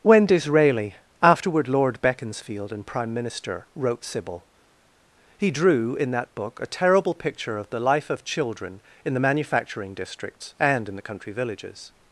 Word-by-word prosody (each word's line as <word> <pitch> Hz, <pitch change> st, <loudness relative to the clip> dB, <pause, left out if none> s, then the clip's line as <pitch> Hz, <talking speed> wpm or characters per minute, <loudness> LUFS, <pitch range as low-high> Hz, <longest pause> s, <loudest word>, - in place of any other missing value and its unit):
When 220 Hz, -1 st, +9 dB
Disraeli, 145 Hz, -, +4 dB, 0.3 s
afterward 170 Hz, -3 st, +5 dB
Lord 130 Hz, -2 st, +1 dB
Beaconsfield 110 Hz, -4 st, -3 dB
and 105 Hz, -2 st, -11 dB
Prime 120 Hz, -3 st, -5 dB
Minister, 120 Hz, -1 st, -6 dB
wrote 120 Hz, -2 st, -3 dB
Sybil, -, -, -8 dB, 1.0 s
he 200 Hz, -2 st, +2 dB
drew, 135 Hz, -8 st, +3 dB
in 140 Hz, -4 st, -2 dB
that 120 Hz, 0 st, -4 dB
book, 105 Hz, +4 st, -8 dB
a -, -, -5 dB
terrible 185 Hz, -1 st, +3 dB
picture 130 Hz, -8 st, -5 dB
of 105 Hz, -, -9 dB
the 120 Hz, -2 st, -5 dB
life 140 Hz, +4 st, +2 dB
of -, -, -4 dB
children 100 Hz, -3 st, -5 dB, 0.2 s
in 145 Hz, -, -3 dB
the 125 Hz, -, 0 dB
manufacturing 120 Hz, -8 st, -1 dB
districts 95 Hz, 0 st, -11 dB
and 130 Hz, -8 st, +2 dB
in 95 Hz, -, -11 dB
the 100 Hz, -, -13 dB
country 105 Hz, 0 st, -11 dB
villages. 125 Hz, +1 st, -8 dB
125 Hz, 160 wpm, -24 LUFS, 110-150 Hz, 1.0 s, When